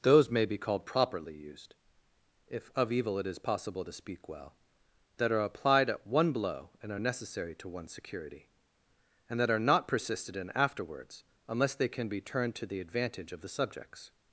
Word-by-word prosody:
Those 140 0 +9
may 115 -2 +4
be 105 -1 -3
called 100 -1 -2
properly 80 - +1
used, 75 0 -16 0.7
if - - -9
of 125 -3 +2
evil 115 -5 +1
it 95 - -3
is 95 - -5
possible - - -3
to - - -11
speak - - -12
well, - - -13 0.6
that 115 -1 +2
are 110 -1 +4
applied 135 +6 +5
at - - -8
one 155 +8 +5
blow 110 -8 -4
and 105 - -9
are 100 - -5
necessary 110 -7 -3
to 95 - -12
one's 85 -2 -10
security, - - -11 0.8
and 115 0 -2
that 120 -1 +4
are 110 - +5
not 110 - +5
persisted 95 - -2
in 90 -1 -6
afterwards 140 +1 -1 0.2
unless 135 +4 +2
they 130 - +1
can 120 -2 -4
be 100 -2 -4
turned 120 -1 -2
to - - -7
the 95 -1 -5
advantage 120 +8 -4
of - - -10
the - - -11
subjects. - - -5
115 Hz, 190 wpm, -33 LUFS, 100-125 Hz, 0.8 s, Those